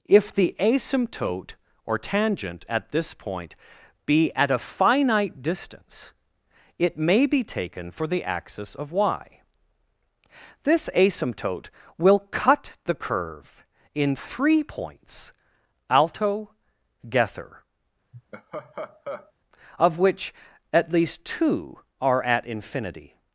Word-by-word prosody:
If 210 0 +6
the 190 -3 +2
asymptote 230 - 0 0.3
or 110 -1 -1
tangent 185 - -2
at 115 -1 -3
this 160 +2 -2
point 90 -5 -9 0.5
be 155 +2 +4
at 140 - +2
a 130 - +3
finite 210 - +2
distance, 175 +4 -7 0.7
it 175 -3 +1
may 185 - +4
be 275 -2 +2
taken 90 - -7
for 160 - -4
the 180 +2 -2
axis 105 -1 -6
of 145 +2 -9
y. 205 +3 -1 1.2
This 310 +2 +3
asymptote 125 - +1 0.3
will 195 +4 +7
cut 250 +8 +2
the - - 0
curve - - -7 0.3
in 140 -2 +1
three 305 - +2
points 405 +10 -11 0.6
alto 210 0 +2 0.6
gether, - - -1 2.1
of 170 -1 +4
which 190 +1 +2 0.4
at 170 0 +3
least 170 -1 +1
two 325 0 -2 0.2
are 130 -1 +3
at 120 -1 +1
infinity. 110 -4 -9
175 Hz, 105 wpm, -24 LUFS, 130-215 Hz, 2.1 s, will